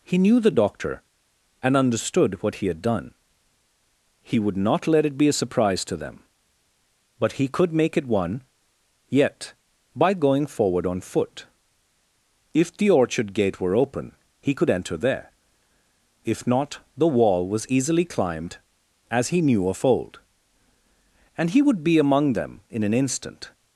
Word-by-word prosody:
He 180 - -1
knew 205 +7 +6
the 220 -3 +4
Doctor, 100 - -1 0.6
and 130 +2 +3
understood 125 -5 +1
what - - -2
he - - -4
had 80 -2 -5
done. 110 - -3 1.1
He - - -1
would 105 -3 -2
not 110 - 0
let 155 -1 +4
it 145 -3 -3
be 150 - +4
a 145 - +3
surprise 100 -9 0
to - - -6
them. - - -13 1.0
But 110 - 0
he 135 -1 -1
could 175 +6 0
make 160 +1 +1
it 160 -6 0
one, 100 +2 -2 0.6
yet, - - 0 0.4
by 165 +8 +4
going 145 -5 +1
forward 90 -10 -1
on 90 0 -3
foot. - - -4 1.1
If 165 +1 +1
the 205 +2 +1
orchard 125 - +3
gate 100 -2 -1
were 90 -1 0
open, - - -1 0.2
he 140 - -1
could - - 0
enter 90 0 -1
there; - - -2 0.9
if 110 +1 -4
not, 130 +4 -1 0.2
the 160 - +4
wall 100 - +3
was 110 +2 -4
easily 165 +7 +1
climbed, 85 - -5 0.5
as 120 0 +1
he 175 - 0
knew 115 - +2
of 95 - -4
old; - - +1 1.2
and 165 +2 -1
he 280 - +6
would 280 - +2
be 165 -1 +4
among 140 -1 +3
them 60 - -7
in 115 - -4
an 105 +1 0
instant. 130 0 -3
130 Hz, 160 wpm, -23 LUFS, 100-160 Hz, 1.2 s, knew